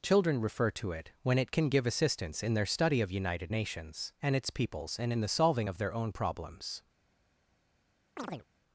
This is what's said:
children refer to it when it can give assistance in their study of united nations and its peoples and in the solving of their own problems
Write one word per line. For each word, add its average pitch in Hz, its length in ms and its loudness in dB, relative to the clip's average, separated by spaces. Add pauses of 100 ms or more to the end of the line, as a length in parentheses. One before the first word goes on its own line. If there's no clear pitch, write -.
children 170 380 4
refer 110 300 2
to 92 220 -4
it 80 180 -10 (100)
when 127 160 4
it 131 140 0
can 160 180 2
give 127 160 4
assistance 110 560 0
in 113 140 0
their 107 100 2
study 151 360 2
of 98 100 0
united 90 420 -2
nations 82 600 -6 (100)
and 143 100 2
its 135 160 0
peoples - 480 -4
and 120 140 -2
in 117 80 0
the 107 80 0
solving 123 420 2
of 90 120 -6
their 101 140 0
own 113 200 -4
problems 80 720 -6 (1900)